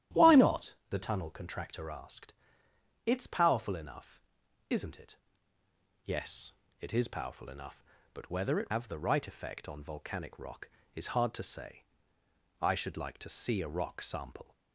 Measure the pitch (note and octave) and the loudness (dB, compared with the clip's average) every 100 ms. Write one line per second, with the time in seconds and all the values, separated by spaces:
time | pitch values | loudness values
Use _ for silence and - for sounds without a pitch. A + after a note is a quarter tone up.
0 | _ - D#4+ D4 D3 - - - _ G2+ | _ 8 12 12 10 4 -6 -18 _ -4
1 | - G#2 D#2+ - F2 - E2+ - D#2+ D2 | -2 -2 -2 -8 -8 -8 -8 -8 -8 -8
2 | B1+ - - _ _ _ _ _ _ _ | -12 -18 -18 _ _ _ _ _ _ _
3 | - C4 - - E3+ A#2+ - F2 D2+ B1 | 0 0 -2 2 4 4 0 -6 -6 -12
4 | - - _ _ _ _ _ A3+ E2+ - | -18 -20 _ _ _ _ _ -2 -2 -10
5 | - - _ _ _ _ _ _ _ _ | -18 -20 _ _ _ _ _ _ _ _
6 | - D#2 - - - _ _ _ - A#2 | -4 -4 -4 -10 -12 _ _ _ -4 -2
7 | A#2 F2 B1+ - C2 C#2 C#2 - - - | -2 -4 -8 -10 -12 -10 -12 -14 -20 -20
8 | _ B1+ - F2+ G2+ E3+ - A2+ A#2 D#2 | _ -16 -6 -4 0 -2 -2 -4 -4 -4
9 | E2+ C#3+ C3+ - C2 G1+ - D2 D2 D2+ | 0 0 -2 -10 -10 -10 -10 -10 -8 -10
10 | - F#2+ D#2 - C2 - - _ _ - | -8 -8 -8 -12 -12 -12 -18 _ _ -10
11 | - B2 A#2+ - G#2 - A1 - _ _ | -4 -2 -2 -4 -8 -8 -12 -16 _ _
12 | _ _ _ _ _ _ F2+ F#2 F#2+ E2 | _ _ _ _ _ _ 0 0 -4 -6
13 | C#2+ - - - - G#2 D#2 E2 E2+ - | -10 -10 -8 -4 -2 -2 -2 -4 -6 -6
14 | - D#2 C#2+ - - _ _ | -8 -8 -8 -14 -18 _ _